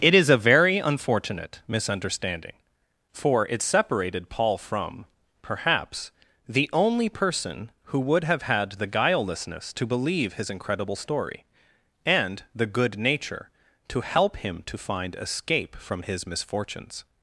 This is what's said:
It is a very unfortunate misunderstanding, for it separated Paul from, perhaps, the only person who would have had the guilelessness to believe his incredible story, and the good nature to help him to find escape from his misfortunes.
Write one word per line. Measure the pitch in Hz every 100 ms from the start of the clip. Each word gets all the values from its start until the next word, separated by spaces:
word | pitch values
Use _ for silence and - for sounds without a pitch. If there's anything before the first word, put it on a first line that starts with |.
It | 160
is | 185 147
a | 127
very | 110 139 180 196
unfortunate | 147 143 - 110 - 92 82 - -
misunderstanding, | 110 - 98 92 - 95 85 - - _ _ _ _ _
for | - 147 123 104
it | 117
separated | - 196 220 113 90 92 87
Paul | - 113 98
from, | - 104 82 80 - _ _ _
perhaps, | - 107 165 143 71 - - _ _ _ -
the | 120 147
only | 160 214 233 226
person | - 190 - 95 67 107 _ -
who | 139
would | 131 165
have | 160 165
had | - 110 101
the | 98 101
guilelessness | 110 139 180 101 82 - 80 -
to | -
believe | 117 123 135 185 107
his | - 104
incredible | 95 - 98 101
story, | 98 - 147 85 - _ _ _ _ _ _
and | - 180 95 95 -
the | 110 113
good | 110 120 101
nature | 117 147 - - - _ _ _ -
to | 127
help | - - 202 -
him | 101 82 -
to | 107
find | - 95 90 -
escape | - - - 160 95
from | - - 92
his | 95 92
misfortunes. | - 85 - 104 104 - - - - _